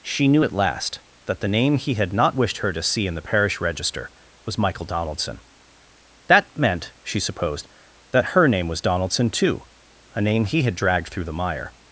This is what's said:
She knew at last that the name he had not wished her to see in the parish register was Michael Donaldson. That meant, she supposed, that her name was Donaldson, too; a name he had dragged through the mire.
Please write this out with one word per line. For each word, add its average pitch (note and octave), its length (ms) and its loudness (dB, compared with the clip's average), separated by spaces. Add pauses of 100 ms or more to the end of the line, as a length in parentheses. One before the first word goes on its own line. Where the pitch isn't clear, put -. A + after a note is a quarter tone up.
She - 260 0
knew D3 160 6
at C#3 100 2
last F2 480 -2 (260)
that G2+ 140 -4
the G#2 80 -2
name B2 320 2
he C3 180 -2
had F#2+ 180 -2
not A#2+ 220 2
wished A#2+ 220 0
her G2+ 140 -2
to D#2+ 100 -4
see G2+ 260 -2
in E2+ 60 -4
the D#2+ 80 -6
parish G#2 380 0
register D#2 500 -4 (360)
was A2 120 -6
Michael F#2 280 0
Donaldson. D#2+ 540 -4 (880)
That F#3+ 180 6 (100)
meant, F#2+ 380 -2 (100)
she - 160 -4
supposed, - 480 -4 (440)
that B2+ 140 4
her F3 220 4
name F#2 200 2
was E2 140 -4
Donaldson, F#2 480 0
too; - 340 -2 (500)
a G#2+ 80 -4
name G#2+ 240 2
he D#3 160 0
had A2+ 140 0
dragged F2+ 320 0
through F2+ 180 -6
the D#2+ 80 -6
mire. E2+ 380 -4 (200)